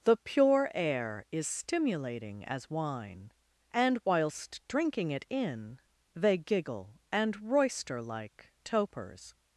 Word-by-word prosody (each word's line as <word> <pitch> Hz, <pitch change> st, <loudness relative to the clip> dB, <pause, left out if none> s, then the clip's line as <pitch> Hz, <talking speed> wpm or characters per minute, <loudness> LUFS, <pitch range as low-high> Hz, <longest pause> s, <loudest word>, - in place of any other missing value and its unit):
The 230 Hz, 0 st, +7 dB
pure 275 Hz, +3 st, +5 dB
air 120 Hz, -, -1 dB
is 160 Hz, -1 st, -2 dB
stimulating 125 Hz, -, -2 dB
as 130 Hz, +1 st, -7 dB
wine, 120 Hz, -, -6 dB, 0.4 s
and, 250 Hz, +1 st, +4 dB
whilst 160 Hz, -5 st, 0 dB
drinking 270 Hz, -, 0 dB
it 135 Hz, -1 st, -5 dB
in, 130 Hz, -, -4 dB, 0.3 s
they 190 Hz, +2 st, +4 dB
giggle 135 Hz, -, -3 dB
and 215 Hz, +1 st, 0 dB
royster 260 Hz, -, +2 dB
like 110 Hz, -2 st, -10 dB
topers. 205 Hz, -, -3 dB
160 Hz, 115 wpm, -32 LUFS, -, 0.4 s, The